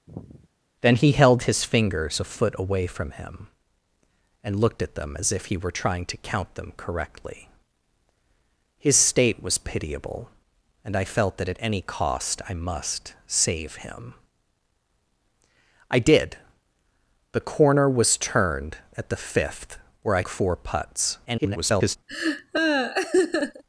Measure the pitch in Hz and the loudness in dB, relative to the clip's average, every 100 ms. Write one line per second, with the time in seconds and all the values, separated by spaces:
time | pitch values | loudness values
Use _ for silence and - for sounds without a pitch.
0 | - - - - _ _ _ _ 120 120 | -16 -16 -16 -20 _ _ _ _ 4 6
1 | 151 135 131 120 - - - 120 107 85 | 4 8 8 8 2 -2 2 2 2 0
2 | 78 - - - 110 - 92 95 90 - | -4 -4 -8 -2 -2 -2 -2 -2 -2 -6
3 | 87 - 85 80 98 _ _ _ _ _ | -10 -10 -14 -16 -18 _ _ _ _ _
4 | _ _ _ _ 104 101 113 - 90 85 | _ _ _ _ -4 0 0 0 -6 -6
5 | 76 73 95 95 - 90 92 - 104 90 | -8 -4 -2 -2 -4 -4 -4 -2 -2 -2
6 | 87 - - 107 80 - 85 - - 85 | -6 -10 -6 -6 -6 -10 -14 -12 -8 -6
7 | - - - - - _ _ _ _ _ | -6 -10 -16 -16 -20 _ _ _ _ _
8 | _ _ _ _ _ _ _ _ 147 131 | _ _ _ _ _ _ _ _ 2 4
9 | - - 123 - 95 - - - 78 69 | 4 4 2 2 -4 -4 -4 -6 -6 -8
10 | - - 117 _ _ _ _ _ 110 98 | -10 -12 -14 _ _ _ _ _ -6 -4
11 | 95 - 98 - 90 92 113 101 - - | -2 0 0 -2 -6 -4 -4 -4 -6 -4
12 | 76 64 - - - 87 87 80 - - | -2 -2 -6 -8 -8 -6 -6 -6 -6 -10
13 | - - _ - - 82 78 - - - | -12 -20 _ -2 0 -2 -8 -12 -14 -14
14 | 120 - _ _ _ _ _ _ _ _ | -16 -20 _ _ _ _ _ _ _ _
15 | _ _ _ _ _ _ _ _ _ 127 | _ _ _ _ _ _ _ _ _ 2
16 | 135 147 - - - _ _ _ _ _ | 6 6 4 -10 -20 _ _ _ _ _
17 | _ _ _ 117 - - 147 143 139 127 | _ _ _ -6 -6 4 6 6 4 4
18 | 107 - - 127 90 69 71 - _ - | 2 2 0 2 2 0 -6 -12 _ -14
19 | - 117 - 113 73 - - - - _ | -6 -8 -2 -2 -2 -8 -18 -20 -20 _
20 | 110 92 90 - 95 85 - 80 - - | 0 0 0 -2 -2 -2 -4 -6 -6 -4
21 | - - - 117 - 98 - 104 190 - | -4 -4 -6 -4 -2 -2 0 2 2 0
22 | _ 302 330 285 - 311 320 285 240 - | _ -4 -4 -4 -4 0 2 2 0 -4
23 | 359 370 339 311 277 - | 2 2 2 0 -2 -6